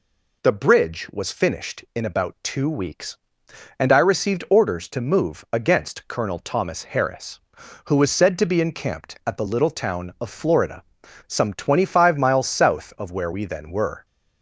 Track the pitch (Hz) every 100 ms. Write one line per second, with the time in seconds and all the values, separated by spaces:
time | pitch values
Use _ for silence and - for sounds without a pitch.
0 | _ _ _ _ 131 101 147 233 82 80
1 | - 98 95 - 180 82 - - - 117
2 | 110 98 90 _ - 139 143 143 90 -
3 | - - _ _ _ - - _ 131 135
4 | 175 185 202 185 - 202 190 85 - 131
5 | 123 185 90 73 - 117 113 175 76 -
6 | _ - 107 87 - 120 90 80 - 131
7 | 90 87 - - _ - - - - 143
8 | 143 - 185 180 196 175 165 - 131 78
9 | - - - 110 104 117 156 - 107 90
10 | 90 - 113 - 156 160 87 80 _ _
11 | - - _ - 110 - - 147 190 180
12 | 175 147 131 135 127 - 147 76 - -
13 | 95 92 87 95 101 80 78 95 98 -
14 | _ _ _ _